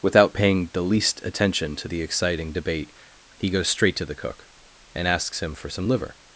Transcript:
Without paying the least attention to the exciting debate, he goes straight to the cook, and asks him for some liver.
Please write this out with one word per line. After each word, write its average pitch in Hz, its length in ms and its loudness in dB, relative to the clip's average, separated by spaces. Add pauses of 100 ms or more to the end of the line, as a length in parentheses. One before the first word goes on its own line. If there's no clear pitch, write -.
Without 101 320 6
paying 95 400 2
the 90 80 -2
least 104 420 0
attention 92 520 -2
to - 120 -10
the 82 140 -4
exciting 80 540 -2
debate, 80 400 -4 (440)
he 98 120 -2
goes 92 180 0
straight - 300 2
to 90 80 -4
the 78 100 -8
cook, - 340 -12 (460)
and 87 120 -2
asks - 340 -2
him 80 140 -6
for - 140 -12
some 92 200 -4
liver. 120 300 -2 (180)